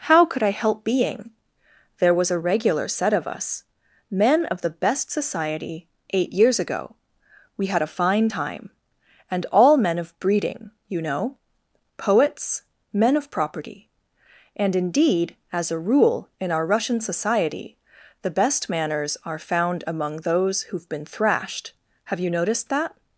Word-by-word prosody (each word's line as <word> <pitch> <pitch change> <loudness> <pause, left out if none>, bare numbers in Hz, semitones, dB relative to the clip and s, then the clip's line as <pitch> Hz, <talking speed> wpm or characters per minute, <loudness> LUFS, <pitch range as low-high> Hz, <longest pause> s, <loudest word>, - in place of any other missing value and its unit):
"How 325 +2 +9
could 275 -6 -5
I 210 - +4
help 215 +1 -1
being? 230 -1 -1 0.7
There 175 -3 +6
was 180 +1 +2
a 175 - +1
regular 195 +7 +1
set - - 0
of - - +1
us, - - -5 0.4
men 245 - +3
of 180 - -5
the 165 -2 -3
best 235 - 0
society, 165 - -4 0.2
eight 185 -2 -1
years 230 +5 +5
ago; - - -5 0.6
we 195 - -2
had 175 -5 +1
a 155 - -8
fine 195 +5 +3
time. 225 - -4 0.6
And 180 -1 -3
all 265 +9 +8
men 175 -9 +1
of 170 0 -8
breeding, 205 +2 -1 0.2
you 175 -4 -4
know, 160 - -3 0.6
poets, 220 +8 +2 0.3
men 230 +8 +4
of 285 -1 -4
property. - - -6 0.6
And 195 -2 0
indeed 180 - +2 0.2
as 170 -1 -2
a 165 0 -4
rule 290 - +3
in 185 -3 -3
our 160 0 0
Russian 225 +4 +1
society 205 -3 -2 0.4
the - - -3
best 285 - +1
manners 155 -4 -2
are 160 -1 -6
found 175 0 -1
among 155 -1 -4
those 185 +4 +1
who've 180 -3 -7
been 150 -2 -7
thrashed, 215 +6 -1 0.3
have - - -5
you 180 -1 -1
noticed 220 +7 0
that? 295 +4 -1
190 Hz, 155 wpm, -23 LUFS, 170-230 Hz, 0.7 s, How